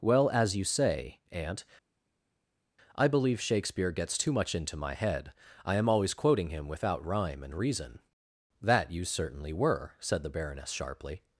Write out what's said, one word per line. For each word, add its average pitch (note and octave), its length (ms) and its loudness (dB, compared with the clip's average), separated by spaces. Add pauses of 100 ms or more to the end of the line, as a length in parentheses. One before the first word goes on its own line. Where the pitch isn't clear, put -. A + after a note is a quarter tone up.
Well, B2+ 300 6
as G#2+ 260 4
you G2 60 0
say, D#2+ 560 0 (120)
Aunt, E2+ 320 -6 (1300)
I C#3 120 4
believe C3 340 4
Shakespeare F#2+ 500 0
gets E2+ 280 -2
too D#3 120 0
much A2 240 0
into D#2+ 220 -4
my D2 160 -4
head, D2 400 -2 (320)
I F#2+ 120 0
am A2+ 120 2
always G#2 240 4
quoting G#2 380 2
him D2+ 180 -6
without E2 360 -2
rhyme E2+ 380 -2
and C#2 120 -10
reason." G2+ 460 -4 (600)
"That G#2 300 2
you E2+ 140 -4
certainly D2 480 -4
were," A2 460 0
said E2 240 -2
the D#2+ 60 -8
Baroness D2+ 420 -6
sharply. C#2 520 -8 (160)